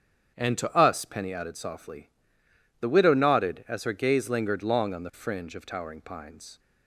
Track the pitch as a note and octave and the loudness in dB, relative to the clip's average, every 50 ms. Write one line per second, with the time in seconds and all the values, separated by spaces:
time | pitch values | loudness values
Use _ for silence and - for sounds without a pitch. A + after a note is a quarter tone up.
0 | _ _ _ _ _ _ _ - A#2+ B2 B2 - - - - E3+ D#3+ C3 F#2+ - | _ _ _ _ _ _ _ -4 -2 -2 0 -2 -4 0 4 6 6 6 4 0
1 | - _ - A2 G2 F#2+ F#2 F2 E2+ E2 E2 - - F#2+ E2 E2 - - D#2 D2 | -10 _ -8 -8 -6 -6 -6 -8 -8 -8 -10 -10 -10 -10 -10 -10 -14 -16 -16 -16
2 | - _ _ _ _ _ _ _ _ _ _ _ _ _ _ _ - A#2+ C#3 F#3+ | -16 _ _ _ _ _ _ _ _ _ _ _ _ _ _ _ -4 2 4 6
3 | G3 F3 C#3+ C3+ C#3 D3 C#3 A#2 G2 F2+ D#2 - G2+ - A#2 G#2+ - A#2+ G#2 - | 6 6 6 6 6 6 4 4 2 0 -4 -6 -8 -8 -8 -6 -4 -6 -4 0
4 | C3 C3 C#3 C3+ A2+ G#2+ B2 A#2 A2 G2+ G#2 F2+ F#2+ A2 A#2 A#2+ G#2+ G2+ F#2 E2+ | 0 2 2 2 0 -2 -2 -2 0 -2 -2 -2 0 0 0 0 0 -2 -4 -6
5 | F2 F2 - - - A#2+ G#2 F#2 F2 D#2+ F2 F#2 - - - F2+ E2+ D#2 D#2+ D#2 | -10 -12 -14 -10 -8 -6 -6 -6 -8 -10 -14 -14 -12 -10 -10 -10 -10 -10 -12 -14
6 | _ - F#2 E2 D2+ D2+ D#2+ D#2+ - - - _ _ _ _ _ _ | _ -14 -14 -14 -14 -16 -18 -20 -20 -20 -20 _ _ _ _ _ _